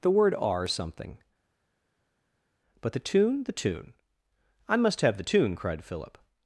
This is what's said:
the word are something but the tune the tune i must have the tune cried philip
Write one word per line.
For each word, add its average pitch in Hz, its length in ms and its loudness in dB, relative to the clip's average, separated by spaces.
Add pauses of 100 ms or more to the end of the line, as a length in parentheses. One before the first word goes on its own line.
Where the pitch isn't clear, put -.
the 185 100 2
word 202 240 4
are 90 320 -2
something - 520 -8 (1600)
but 113 120 -4
the 131 80 -4
tune 233 440 2
the - 80 -6
tune - 420 -4 (720)
i 208 80 4
must 226 240 2
have 113 160 2
the 98 80 -8
tune 127 320 2
cried 82 300 -6
philip - 340 -12 (260)